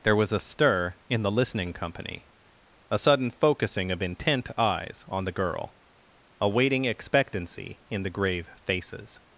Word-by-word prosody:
There 105 -1 +5
was 105 -1 +3
a - - +1
stir 90 0 +2
in 115 -4 +1
the 100 0 +1
listening 105 -7 0
company, 85 0 -9 0.6
a - - +3
sudden 140 -4 +5
focusing 115 -10 +1
of 90 - -3
intent 100 - 0
eyes - - 0
on 95 0 -3
the 95 - -4
girl, - - -4 0.7
a 100 - +3
waiting 130 +5 +3
expectancy 110 - -1
in 100 -3 -3
the 95 - -4
grave 90 -2 -2 0.2
faces. 90 -4 -4
100 Hz, 155 wpm, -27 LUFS, 90-125 Hz, 0.7 s, There